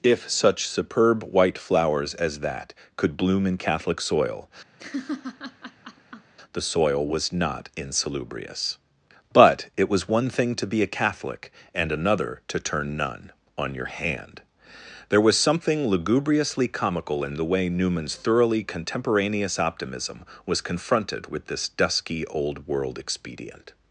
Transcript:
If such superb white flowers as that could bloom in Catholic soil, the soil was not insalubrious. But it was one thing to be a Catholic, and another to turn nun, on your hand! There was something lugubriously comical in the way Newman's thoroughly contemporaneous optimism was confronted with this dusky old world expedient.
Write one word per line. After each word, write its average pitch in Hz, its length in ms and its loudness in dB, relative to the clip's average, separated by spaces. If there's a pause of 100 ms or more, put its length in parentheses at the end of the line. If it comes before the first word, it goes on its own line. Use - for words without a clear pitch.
If 120 280 4
such - 360 2
superb 113 540 2
white 92 380 4
flowers 76 560 2
as 76 240 -4
that 71 340 -8 (220)
could 82 200 0
bloom 95 300 2
in 92 120 0
Catholic 80 440 -2
soil, 62 480 -2 (2000)
the 85 100 -6
soil 73 440 2
was 78 260 -2
not 87 440 -2
insalubrious. 69 1000 -6 (560)
But 98 420 10
it 95 140 2
was 98 180 0
one 117 220 2
thing 120 240 0
to 110 120 -4
be 107 140 0
a 98 60 2
Catholic, - 680 -6 (220)
and 82 180 -2
another 78 560 0
to 85 100 -4
turn 73 380 -4
nun, 69 340 -6 (280)
on 69 160 -4
your 65 160 -8
hand! 64 500 -8 (720)
There 107 100 8
was 107 180 6
something 156 480 2
lugubriously 135 800 2
comical 82 560 -2
in 71 120 -4
the 78 100 -2
way 90 240 2
Newman's 87 480 0
thoroughly 113 460 2
contemporaneous 101 960 -2
optimism 65 680 -6 (220)
was 87 160 -2
confronted 90 680 -2
with 76 160 -8
this - 220 -6
dusky 82 600 -2
old 71 380 -4
world 67 320 -2
expedient. - 760 -12 (160)